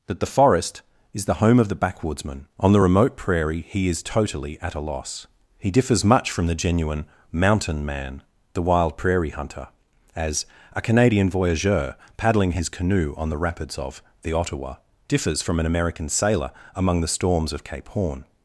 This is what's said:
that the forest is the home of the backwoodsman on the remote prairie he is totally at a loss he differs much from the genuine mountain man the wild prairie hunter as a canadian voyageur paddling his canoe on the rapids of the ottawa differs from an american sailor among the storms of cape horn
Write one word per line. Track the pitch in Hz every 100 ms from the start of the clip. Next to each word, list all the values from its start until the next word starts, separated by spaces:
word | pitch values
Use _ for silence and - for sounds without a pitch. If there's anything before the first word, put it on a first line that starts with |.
| -
that | 98
the |
forest | 95 - 135 87 - - _ _ _
is | -
the | 101
home | 90 107 123
of | 104
the |
backwoodsman | 95 92 - 82 73 73 69 69 -
on | 95
the | 104
remote | 92 92 135 -
prairie | - 85 78 82 -
he | 98 92
is | 82
totally | - 113 107 76 71 78
at | 85
a | -
loss | 76 67 - - - _ _ _
he | 101
differs | 117 - 104
much | 101 127 -
from | - 85
the |
genuine | 82 90 85 78 76 73 _ _
mountain | 80 95 107 - 76
man | 73 69 67 69 _ _ _
the | -
wild | 85 87 82 -
prairie | 92 90 78
hunter | 73 69 - 65 _ _ _ _
as | - 80 73 - - -
a | 104
canadian | - 113 123 104 95
voyageur | 92 90 80 98 92 67 - - -
paddling | 110 107 95
his | 82 82
canoe | - 90 98 76 69
on | 80
the | 76
rapids | 85 80 76 -
of | 65 - _ _
the | 82
ottawa | 80 82 71 65 65 _ _ -
differs | 143 - 78
from | - 82
an | 80
american | 85 85 - 76
sailor | - 101 101 65 - - -
among | 95 87
the | 82
storms | - 92 87 78
of | 76
cape | - 71 -
horn | 104 90 67 69 _